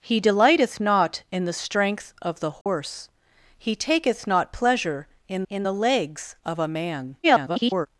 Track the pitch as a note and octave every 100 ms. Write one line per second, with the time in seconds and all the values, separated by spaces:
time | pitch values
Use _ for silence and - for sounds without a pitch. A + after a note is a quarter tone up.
0 | - A3+ G#3 G3+ A#3+ E4 B3 - G#3 G3+
1 | E3 - _ F#3 F3 E3 - G3+ G3+ G#3
2 | - _ F3 E3 D#3 - G3 E3+ C#3+ -
3 | - _ _ _ _ _ A#3 G#3+ - D#4+
4 | C#4 A3 - F#3 - - A#3+ B3 F3 C#3
5 | - _ _ F#3+ F#3+ G3+ G3 G3 A#3 C4
6 | D3+ D3+ - - - E3 D#3 D#3+ E3+ D3
7 | C3 C3+ E4 B3 C3+ E3+ A#3+ C#4+ -